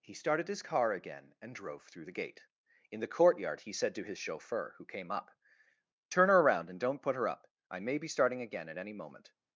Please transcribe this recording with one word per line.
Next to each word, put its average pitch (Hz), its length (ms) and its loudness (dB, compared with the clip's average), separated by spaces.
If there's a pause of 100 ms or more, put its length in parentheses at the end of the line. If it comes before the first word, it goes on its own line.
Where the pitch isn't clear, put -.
He - 120 -16
started 156 340 -2
his 202 160 -8
car 120 320 0
again 73 480 -10
and - 140 -14
drove 76 280 -10
through 82 220 -14
the 90 80 -14
gate. - 340 -8 (440)
In 110 100 -8
the 110 60 -2
courtyard 98 540 4
he 104 120 -12
said 110 240 -2
to 101 60 -4
his 95 160 -8
chauffeur, 87 600 -6
who - 80 -18
came 92 260 -12
up: - 200 -6 (800)
"Turn 185 180 6
her 190 100 10
around 98 300 6
and 92 100 -12
don't 131 240 0
put 135 120 0
her 120 120 0
up. - 200 -2 (240)
I 92 80 -8
may 127 200 -4
be 160 80 -8
starting 127 340 2
again 98 280 -8
at 80 80 -10
any 98 160 -8
moment." 76 400 -14 (240)